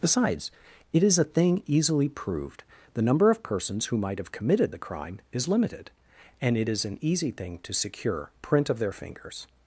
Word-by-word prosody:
Besides, 215 Hz, +9 st, +2 dB, 0.4 s
it 165 Hz, +3 st, +4 dB
is 200 Hz, -3 st, +7 dB
a 165 Hz, -, +5 dB
thing 175 Hz, +6 st, +2 dB
easily 150 Hz, -1 st, +3 dB
proved 80 Hz, -, -8 dB, 0.3 s
the -, -, -2 dB
number 140 Hz, -, +6 dB
of 225 Hz, 0 st, -2 dB
persons 100 Hz, +1 st, -2 dB
who 120 Hz, -, -2 dB
might 100 Hz, -2 st, -3 dB
have -, -, -9 dB
committed -, -, +1 dB
the -, -, -11 dB
crime 85 Hz, +7 st, -10 dB
is 125 Hz, +5 st, -2 dB
limited, 210 Hz, +3 st, 0 dB, 0.5 s
and 120 Hz, -2 st, +2 dB
it 110 Hz, +1 st, -1 dB
is 110 Hz, -1 st, 0 dB
an 100 Hz, -, -8 dB
easy 160 Hz, -1 st, 0 dB
thing 90 Hz, -5 st, -10 dB
to -, -, -10 dB
secure -, -, -2 dB
print 145 Hz, -1 st, +2 dB
of 120 Hz, -, 0 dB
their 100 Hz, -4 st, -2 dB
fingers." -, -, -13 dB
130 Hz, 195 wpm, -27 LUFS, 100-165 Hz, 0.5 s, is